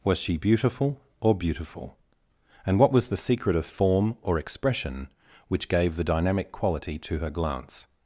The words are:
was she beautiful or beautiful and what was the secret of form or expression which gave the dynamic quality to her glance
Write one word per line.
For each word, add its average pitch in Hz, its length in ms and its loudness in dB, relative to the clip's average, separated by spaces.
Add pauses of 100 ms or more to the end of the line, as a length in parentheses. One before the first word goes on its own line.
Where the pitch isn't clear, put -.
was 92 160 2
she 85 180 0
beautiful 113 640 0 (180)
or 110 160 4
beautiful 82 600 -6 (680)
and 98 140 2
what 135 120 6
was 127 160 4
the 98 100 -2
secret 113 380 0
of 82 100 0
form 98 560 2
or 87 160 0
expression 69 720 -4 (380)
which - 200 -2
gave 87 280 2
the 85 80 -2
dynamic 90 480 0
quality 80 480 -4
to 80 200 -6
her 80 100 -4
glance 73 580 -6 (180)